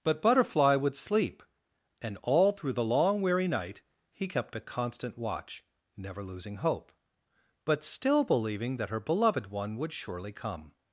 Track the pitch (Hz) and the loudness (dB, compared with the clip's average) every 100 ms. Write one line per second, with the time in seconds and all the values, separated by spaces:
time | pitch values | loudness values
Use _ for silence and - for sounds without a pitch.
0 | - 151 220 262 - 156 139 139 139 135 | 0 2 4 6 4 4 6 6 2 -2
1 | - 214 131 - - _ _ _ _ _ | 0 2 0 -4 -20 _ _ _ _ _
2 | 113 98 - 147 196 196 143 123 113 123 | -8 -6 2 4 4 2 -4 0 2 4
3 | 175 208 190 180 185 123 90 - _ _ | 2 2 0 0 0 -2 -4 -12 _ _
4 | _ _ 190 127 - - - - 120 - | _ _ -2 -2 -4 -8 -6 -4 -4 -4
5 | 123 110 117 90 - - _ _ _ - | -10 -6 -4 -4 -8 -18 _ _ _ -12
6 | 95 95 98 92 104 101 160 110 _ _ | -10 -8 -8 -10 -10 -2 -2 -2 _ _
7 | _ _ _ _ _ _ - 147 - - | _ _ _ _ _ _ -2 0 0 -2
8 | 269 294 - 131 110 101 120 127 101 110 | 2 4 4 2 2 -2 -4 -2 -2 -4
9 | 107 180 226 170 101 101 101 110 160 - | 0 2 2 0 -4 -6 -4 -4 -6 -8
10 | - 90 101 107 117 82 78 _ _ | -10 -8 -10 -8 -8 -8 -12 _ _